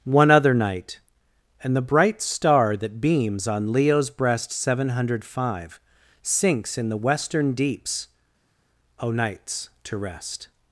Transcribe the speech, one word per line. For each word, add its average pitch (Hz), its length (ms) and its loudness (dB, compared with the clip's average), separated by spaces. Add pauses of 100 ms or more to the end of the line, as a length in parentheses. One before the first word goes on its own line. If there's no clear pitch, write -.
One 143 280 6
other 143 240 6
night 98 440 -2 (640)
And 131 120 -2
the 135 60 0
bright 156 420 2
star 127 520 2
that 104 240 -8
beams 113 480 0
on 107 240 -2
Leo's 143 380 2
breast 123 420 -2
seven 131 380 -2
hundred 123 340 -2
five 104 560 -8 (440)
Sinks 143 520 0
in 113 140 -2
the 110 80 -2
Western 143 560 0
deeps, 131 540 -4 (920)
o' 120 100 -4
nights, 113 600 -4 (120)
to - 160 -8
rest. 92 500 -10 (240)